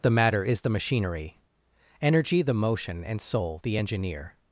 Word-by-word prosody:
The 125 - +5
matter 115 -3 +4
is 120 -1 0
the - - -1
machinery; 95 - -2 0.6
energy 160 +3 +4
the 140 -6 +1
motion 105 -6 -2
and 110 +2 -6
soul 80 -4 -2
the 110 -2 -1
engineer. 95 -8 -4
110 Hz, 160 wpm, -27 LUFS, 90-120 Hz, 0.6 s, The